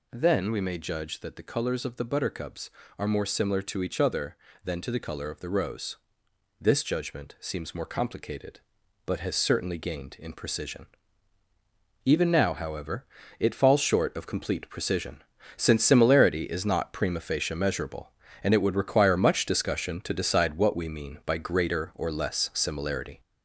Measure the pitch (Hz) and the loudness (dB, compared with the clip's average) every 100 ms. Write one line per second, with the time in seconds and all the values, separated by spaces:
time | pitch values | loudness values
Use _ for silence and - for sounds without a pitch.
0 | _ 120 160 127 98 110 95 87 80 80 | _ 0 2 4 2 0 -2 -4 -4 -4
1 | 80 - 82 - - 123 120 123 123 120 | -4 -8 -10 -12 -6 -4 -2 -2 -4 -6
2 | 120 143 127 - 71 - - - - - | -4 -2 -2 -4 -10 -10 -16 -18 -20 -4
3 | 104 107 101 - 101 98 95 98 90 - | 0 0 0 -2 0 0 -2 -4 -4 0
4 | 143 80 73 - - - 90 87 - 120 | 0 0 -6 -10 -20 -12 -6 -4 -4 -4
5 | - 73 73 76 87 98 78 58 - - | -4 -6 -6 -8 -2 -2 -2 -6 -10 -12
6 | _ _ _ _ _ _ 92 143 - 82 | _ _ _ _ _ _ 2 2 0 -4
7 | 78 73 71 - - 90 82 85 80 - | -4 -12 -14 -14 -8 -6 -6 -8 -6 -2
8 | 120 78 - 71 - - _ _ _ _ | -4 -4 -8 -8 -10 -18 _ _ _ _
9 | - 90 90 - - 127 90 87 85 76 | -4 -2 -2 -2 2 2 0 -6 -6 -6
10 | 69 - 80 - - - 73 - 67 _ | -10 -12 -12 -10 -10 -8 -8 -10 -16 _
11 | _ _ _ _ _ _ _ _ _ _ | _ _ _ _ _ _ _ _ _ _
12 | 131 156 175 165 95 80 82 76 73 98 | 2 4 6 4 2 0 -6 -6 -6 -8
13 | _ - - - 110 - 135 143 - 98 | _ -20 -20 -2 -2 4 6 6 4 2
14 | 78 - - 98 - 87 - - - 92 | 2 -4 -6 -6 -2 -4 -4 -8 -2 -2
15 | - - _ _ - - - 113 - 127 | -2 -14 _ _ -20 0 4 6 8 8
16 | 117 139 101 76 - 87 101 90 - - | 10 8 6 4 -4 -2 0 0 -2 -2
17 | 95 85 - 78 - 82 98 90 73 - | -2 -2 -4 -4 -2 0 0 0 -6 -8
18 | - _ - - 101 104 95 95 - 113 | -14 _ -20 -4 2 4 4 0 2 4
19 | 101 90 113 185 - 90 - 76 - 82 | 6 6 4 2 -2 -2 -2 -4 -4 -6
20 | - 87 - 95 82 78 104 82 80 78 | -4 -4 0 2 2 2 0 0 -6 -8
21 | 71 73 - 82 78 90 87 82 80 - | -10 -10 -4 -4 0 0 0 -2 -6 -6
22 | 82 76 76 - - - - 73 73 67 | -4 -2 -4 -4 -4 -4 -4 -4 -4 -4
23 | 64 - _ _ | -8 -16 _ _